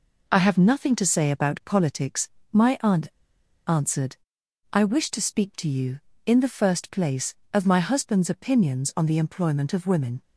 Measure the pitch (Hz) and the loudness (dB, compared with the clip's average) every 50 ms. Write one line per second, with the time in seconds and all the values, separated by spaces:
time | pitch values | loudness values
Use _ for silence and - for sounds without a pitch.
0 | _ _ _ _ _ _ - 196 175 208 196 190 175 214 269 277 - 294 240 - | _ _ _ _ _ _ 2 4 4 4 4 6 4 4 4 2 0 0 0 0
1 | 202 - - 180 151 143 143 - 147 143 147 - _ - 202 202 170 143 - - | 0 -2 0 0 0 0 0 0 0 -2 -2 -4 _ -2 0 2 2 0 -2 -4
2 | 139 131 _ - - - _ - - _ - 208 226 247 262 - - 214 190 160 | -8 -6 _ -8 -8 -8 _ -20 -20 _ 2 2 4 4 2 0 0 0 0 0
3 | 151 - _ _ _ _ _ _ _ _ _ _ _ - 165 156 143 - - 147 | -2 -6 _ _ _ _ _ _ _ _ _ _ _ -2 -2 0 -2 -2 -4 -4
4 | 135 127 - _ _ _ _ _ _ _ _ _ _ _ - 202 214 190 226 320 | -4 -6 -8 _ _ _ _ _ _ _ _ _ _ _ 0 0 0 2 0 -2
5 | 302 - - 330 - - - 226 202 196 _ - - 156 135 131 131 127 131 143 | -2 -4 -6 -6 -6 -4 -2 -2 -4 -4 _ -8 -6 -4 -2 -2 -4 -4 -6 -10
6 | _ - - _ _ - 233 254 262 247 - - 220 190 180 - - - - 196 | _ -20 -20 _ _ 2 2 2 2 0 -2 0 0 0 0 -2 -6 -8 -4 -2
7 | 180 147 131 131 - - - _ _ _ - 208 180 196 180 180 170 175 254 285 | -2 -2 -2 -4 -6 -8 -10 _ _ _ -4 0 2 2 2 2 2 0 -2 -4
8 | - - 214 190 180 - 175 _ - - 269 247 190 143 127 127 135 - - 170 | -2 0 0 0 0 0 -4 _ -4 0 2 2 2 2 0 -4 -6 -4 -2 -2
9 | 160 156 156 160 160 156 - - 180 160 147 143 139 143 - 180 175 190 190 160 | 0 0 2 0 0 -2 -2 -4 -2 -2 0 -2 -2 -2 -4 -4 -2 0 -2 0
10 | 135 120 120 127 _ _ _ | -2 -4 -8 -10 _ _ _